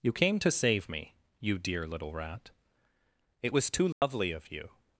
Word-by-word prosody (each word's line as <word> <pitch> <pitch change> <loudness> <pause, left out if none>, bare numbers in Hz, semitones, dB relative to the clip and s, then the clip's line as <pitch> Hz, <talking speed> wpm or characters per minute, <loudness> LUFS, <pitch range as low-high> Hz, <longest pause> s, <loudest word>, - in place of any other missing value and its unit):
'You 120 -1 +2
came 185 - +4
to 180 -3 +4
save 110 - +3
me, 80 -1 -8 0.2
you 105 -2 0
dear 90 -3 -3
little 80 -1 -8
rat? 80 0 -9 0.9
It 120 +2 -1
was 140 -3 +3
too 180 +1 +3
lovely 135 - 0
of 80 - -11
you! - - -10
100 Hz, 180 wpm, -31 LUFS, -, 0.9 s, came